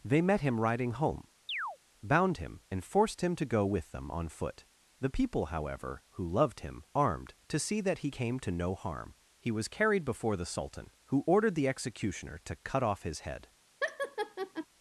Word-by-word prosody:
They 145 +4 +5
met 200 +4 +5
him 130 -6 +2
riding 120 +2 +2
home, 150 +7 -1 0.7
bound 170 - +5
him, - - -10
and 95 -1 -3
forced 205 - +3
him 175 -1 +2
to 160 - -1
go 110 -5 +3
with 100 -5 0
them 65 +2 -9
on 85 +1 -4
foot. 80 - -7 0.3
The 135 +1 +1
people, 265 - +1
however, 75 -5 -6
who 90 - -5
loved 115 - +3
him, - - -11
armed, 65 0 +2
to 155 - +1
see 210 +8 +1
that 190 -5 +1
he 145 -3 -2
came 125 -1 -2
to 100 - -3
no 85 +2 -1
harm. - - -8 0.2
He 120 - -2
was 110 0 -1
carried 210 -4 +4
before 115 -4 0
the 90 -2 -5
Sultan, - - -6 0.2
who 140 +1 +2
ordered 210 +4 +7
the 145 -5 +3
executioner 135 - -3
to - - -7
cut - - -1
off - - +1
his - - -5
head. - - -10
125 Hz, 185 wpm, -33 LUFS, -, 0.7 s, ordered